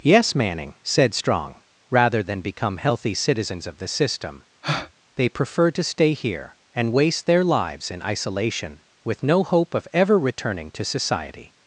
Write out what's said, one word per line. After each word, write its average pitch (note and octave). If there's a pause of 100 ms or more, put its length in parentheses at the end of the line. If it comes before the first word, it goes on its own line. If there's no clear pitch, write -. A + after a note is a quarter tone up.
"Yes, G#3
Manning," E2
said B2+
Strong. E2 (340)
"Rather A#2+
than F#2+
become G2
healthy A#2
citizens G2+
of E2+
the F#2
system, E2 (720)
they B2+
prefer E3+
to F3
stay D#3
here F2 (180)
and A#2
waste D#3
their F3
lives F2+
in F2+
isolation G2 (220)
with A2
no D#3+
hope E3+
of G#2+
ever F#3+
returning G#2
to G#2
society." - (120)